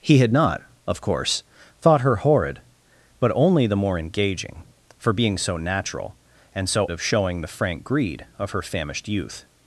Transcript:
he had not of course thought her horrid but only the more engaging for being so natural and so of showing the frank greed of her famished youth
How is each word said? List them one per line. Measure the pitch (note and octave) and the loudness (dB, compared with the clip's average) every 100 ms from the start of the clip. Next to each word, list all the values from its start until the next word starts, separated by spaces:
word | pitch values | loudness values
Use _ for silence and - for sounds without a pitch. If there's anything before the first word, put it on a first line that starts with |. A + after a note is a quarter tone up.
he | - C#3+ | 6 6
had | A#2+ | 6
not | C3 C3+ D#2 - _ - | 4 2 -2 -12 _ -8
of | - | -4
course | - C#2+ C2+ - _ - - _ | -2 -2 -2 -6 _ -20 -20 _
thought | E3 D3+ | 4 4
her | C3 A2 | 2 2
horrid | D3 C#3+ D2 C2+ - _ _ _ _ _ | 2 2 2 -6 -18 _ _ _ _ _
but | A#2+ | 0
only | A2 E3 E3+ A#2 | 4 4 4 2
the | |
more | G2+ G2 F2 | 2 0 -2
engaging | D#2+ - G2+ F2+ - - - _ _ - | -4 -2 -2 -2 -10 -14 -20 _ _ -4
for | A#2 | -2
being | G#2 A2+ F#2 | 2 0 0
so | - | -4
natural | F2 E2 F#2+ - B1 G1+ - _ _ _ | -4 -2 -4 -4 -8 -10 -14 _ _ _
and | G2 F#2+ | -6 -2
so | - F#2 | 0 -2
of | E2+ | -4
showing | - A2+ F#2+ F2 | -2 0 0 -4
the | D#2 | -8
frank | - G2+ E2 | -4 -4 -4
greed | - C#3+ G#2 C#2 - - | -4 -2 -2 -6 -14 -10
of | G2+ | -6
her | G2 | -6
famished | - F2 D2 C#2+ - | -6 -6 -6 -8 -6
youth | G#2 A#1+ - - _ | -6 -6 -14 -20 _